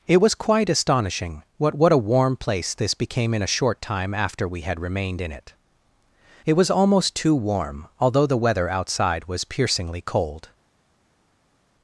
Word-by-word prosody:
It 180 +2 +6
was 220 0 +5
quite 220 -2 +1
astonishing 90 - 0 0.2
what 150 0 +1
what 165 +4 +5
a 145 -7 +5
warm 130 +4 +2
place 95 -8 -3
this - - -1
became 115 -2 -2
in 105 - -2
a 95 - 0
short - - 0
time 95 +1 -5
after 100 -1 -3
we 90 -1 -9
had 90 -2 -5
remained 95 +1 -5
in 85 -3 -6
it. 70 - -17 0.9
It 155 - +3
was 185 +1 +4
almost 195 -1 +3
too 160 -2 +3
warm, 95 - -3
although 135 +3 +3
the 140 -3 0
weather 110 -7 +1
outside 95 -1 -1
was 90 +3 -5
piercingly 90 -9 -2
cold. 75 +1 -4
105 Hz, 165 wpm, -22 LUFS, 90-145 Hz, 0.9 s, It